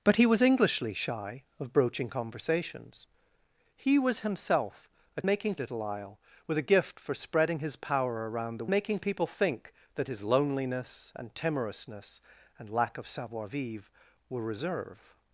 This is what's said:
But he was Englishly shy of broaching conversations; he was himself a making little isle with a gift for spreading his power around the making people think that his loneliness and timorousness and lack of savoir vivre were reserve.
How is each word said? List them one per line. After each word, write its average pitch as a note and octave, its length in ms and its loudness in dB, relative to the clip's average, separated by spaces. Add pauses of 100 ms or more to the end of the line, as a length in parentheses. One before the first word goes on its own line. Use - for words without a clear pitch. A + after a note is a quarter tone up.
But G#3 120 6
he A#3+ 100 8
was A3+ 160 6
Englishly A#3 540 4
shy A2+ 480 -6 (160)
of B2+ 120 -8
broaching B2 380 4
conversations; A#2+ 960 -6 (720)
he C#4 240 4
was B3+ 220 2
himself E3+ 680 -2 (260)
a - 100 -4
making G3+ 340 0
little A#2 240 -4
isle G#2 360 -6 (260)
with D#3+ 100 -2
a D3+ 140 -2
gift F#3+ 300 6
for - 160 -4
spreading D#3+ 420 0
his C#3+ 180 -6
power B2 540 -2
around A#2 280 -4
the A2+ 140 -4
making G3+ 300 0
people F#3+ 260 -2
think - 480 -2 (200)
that C#3 120 -2
his A2 160 -6
loneliness C3 920 0
and A#2 200 -12
timorousness A#2 880 -6 (360)
and G#2+ 140 -12
lack A#2 240 0
of A#2+ 100 -10
savoir A2+ 400 -8
vivre A2+ 380 -6 (460)
were B2 120 -4
reserve. A2+ 680 -6 (200)